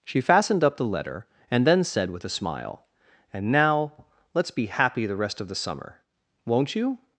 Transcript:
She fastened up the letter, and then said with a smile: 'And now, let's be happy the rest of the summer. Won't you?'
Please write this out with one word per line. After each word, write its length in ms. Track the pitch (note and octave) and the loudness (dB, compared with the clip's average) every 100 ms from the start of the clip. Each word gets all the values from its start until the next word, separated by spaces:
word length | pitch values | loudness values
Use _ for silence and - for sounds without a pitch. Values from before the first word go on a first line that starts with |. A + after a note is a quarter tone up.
She 180 | - C3+ | -2 0
fastened 420 | B2 F3+ G#3 F#3+ | 6 4 4 2
up 140 | D3 - | 2 2
the 80 | |
letter, 420 | A#2+ F2 C2+ D2+ - _ _ | -2 -2 -6 -10 -14 _ _
and 160 | B2 C3 | 2 6
then 160 | F#3 | 4
said 260 | F3 A2 F#2 | 2 -2 -2
with 160 | F2 | -6
a 40 | G2 | -8
smile: 560 | - F#2 C2+ A1 - _ _ _ _ _ | -6 -6 -6 -10 -14 _ _ _ _ _
'And 200 | G2+ G#2 | -6 0
now, 540 | C#3+ D3+ D3+ D3+ - _ _ _ | 2 4 2 -2 -10 _ _ _
let's 180 | E3+ F3+ | -4 -2
be 180 | - G#2 | -4 -4
happy 380 | - C3 - A2 | 0 0 0 -4
the 100 | G2 | -4
rest 240 | G#2 - | -4 -6
of 80 | F#2+ | -8
the 80 | F#2+ | -8
summer. 460 | F2+ D2 - - _ _ _ _ - | -8 -8 -12 -18 _ _ _ _ -2
Won't 300 | A#2+ C#3+ A3 | 0 0 -2
you?' 240 | B3+ B3 _ | -4 -6 _